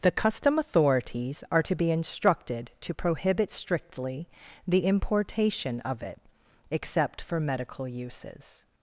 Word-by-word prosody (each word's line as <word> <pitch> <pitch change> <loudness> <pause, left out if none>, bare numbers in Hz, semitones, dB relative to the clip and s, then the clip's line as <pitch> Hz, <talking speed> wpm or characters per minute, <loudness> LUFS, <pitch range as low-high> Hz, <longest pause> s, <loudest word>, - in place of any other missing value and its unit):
The 180 - +6
custom 225 - +2
authorities 140 - +2
are 165 -1 +5
to 185 +4 -1
be 170 -1 +2
instructed 160 - +1
to 170 - -4
prohibit 190 +5 +1
strictly 135 -2 -4 0.4
the 180 0 +4
importation 200 - +1
of 130 -2 -5
it, - - -10 0.5
except - - 0
for 165 - -3
medical 130 -2 -4
uses." 125 0 -10
165 Hz, 120 wpm, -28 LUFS, 130-190 Hz, 0.5 s, The